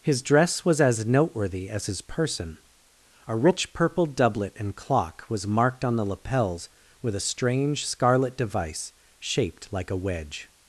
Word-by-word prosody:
His 145 -6 +1
dress 150 +8 +4
was 165 -3 +4
as 120 -6 +4
noteworthy 110 - +1
as 105 -1 -5
his 100 -4 -4
person. 90 - -4 0.7
A 110 - -3
rich 180 +10 +3
purple 170 +1 +2
doublet 115 -8 +1
and 100 -2 -7
clock - - -2
was 110 -3 -3
marked 120 +5 +1
on 120 -2 +1
the 105 - -1
lapels 100 -2 -2 0.3
with 115 -5 -3
a - - -4
strange 135 +7 0
scarlet 130 0 +2
device 105 -10 -4 0.3
shaped - - -3
like 95 -2 -6
a 95 - -3
wedge. 85 -6 -6
115 Hz, 155 wpm, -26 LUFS, 100-135 Hz, 0.7 s, dress